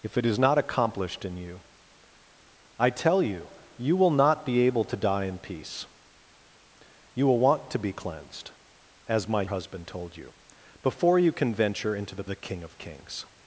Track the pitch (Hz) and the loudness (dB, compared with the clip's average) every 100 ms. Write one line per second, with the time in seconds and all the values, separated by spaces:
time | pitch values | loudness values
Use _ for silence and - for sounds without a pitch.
0 | 110 - 117 110 131 147 - - 117 101 | -2 0 2 4 4 4 0 0 0 0
1 | 90 - 95 90 87 90 - - _ _ | -6 -6 -8 -8 -10 -14 -20 -20 _ _
2 | _ _ _ _ _ _ _ - 127 123 | _ _ _ _ _ _ _ 0 0 4
3 | 160 190 131 90 - - - - 127 185 | 2 4 2 -2 -10 -18 -20 -6 -2 4
4 | 185 143 143 151 - 123 123 123 104 104 | 4 6 4 4 0 4 4 2 -2 0
5 | 101 98 95 92 - 82 76 - - _ | 0 0 -2 -6 -10 -12 -12 -14 -16 _
6 | _ _ _ _ _ _ _ _ - - | _ _ _ _ _ _ _ _ -20 -20
7 | - - 135 120 131 151 - 117 101 - | -10 0 2 4 4 2 -2 -4 -4 -4
8 | 92 78 71 - - - _ _ _ _ | -8 -10 -14 -16 -16 -20 _ _ _ _
9 | - 113 90 107 90 95 87 90 85 90 | -2 -2 0 -2 -2 -4 -6 -12 -10 -10
10 | 87 82 64 - - - - - 131 - | -10 -14 -18 -20 -20 -20 -20 -2 -2 2
11 | 175 180 175 - 127 107 107 101 107 101 | 4 6 4 2 0 2 0 2 -2 -2
12 | 101 95 98 98 - 90 85 - - 71 | -6 -8 -8 -8 -8 -10 -10 -14 -16 -16
13 | 73 - - _ | -14 -14 -14 _